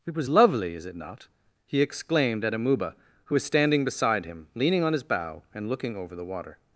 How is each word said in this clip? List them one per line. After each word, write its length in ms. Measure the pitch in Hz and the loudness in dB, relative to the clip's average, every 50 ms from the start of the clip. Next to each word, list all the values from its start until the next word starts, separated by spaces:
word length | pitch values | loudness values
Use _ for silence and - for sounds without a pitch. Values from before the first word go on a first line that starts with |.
| _ | _
"It 100 | 165 156 | -6 -4
was 140 | 160 139 | -4 -2
lovely, 480 | 123 151 196 240 214 147 113 95 87 85 | 4 6 6 6 6 6 0 -2 -2 -6
is 100 | 82 82 | -8 -10
it 100 | 92 87 | -10 -10
not?" 320 | 85 78 78 101 - - _ _ _ _ _ _ _ _ | -10 -12 -12 -12 -16 -18 _ _ _ _ _ _ _ _
he 160 | _ - 139 | _ 2 2
exclaimed 640 | 139 - - - - - 165 156 139 120 113 107 110 | 2 2 -2 -14 -6 0 2 2 2 2 0 0 -2
at 80 | 110 110 | -2 -2
Amuba, 420 | 113 113 131 139 107 95 80 - _ _ _ _ _ _ | 0 2 2 2 2 0 -6 -6 _ _ _ _ _ _
who 100 | - | 0
was 120 | 147 139 - | 0 0 0
standing 400 | - - 151 147 151 151 143 135 | 2 2 4 4 4 4 2 2
beside 400 | 127 - - 135 117 110 101 85 | -2 -2 0 0 2 2 0 -2
him 240 | 82 85 80 80 _ _ | -6 -12 -14 -16 _ _
leaning 300 | 117 127 165 190 180 165 | 0 0 2 2 2 2
on 80 | 160 | 0
his 100 | 156 143 | 0 -2
bow 400 | - - 113 90 85 80 78 80 - _ | -2 -2 -2 -2 -2 -6 -10 -12 -16 _
and 160 | - 107 104 110 | -10 -8 -4 -4
looking 280 | - - - 120 110 | -4 -4 -6 -8 -6
over 180 | 101 92 85 90 | -8 -10 -10 -10
the 100 | 87 87 | -10 -8
water. 340 | 90 95 90 82 78 73 _ _ _ _ | -8 -8 -8 -10 -12 -16 _ _ _ _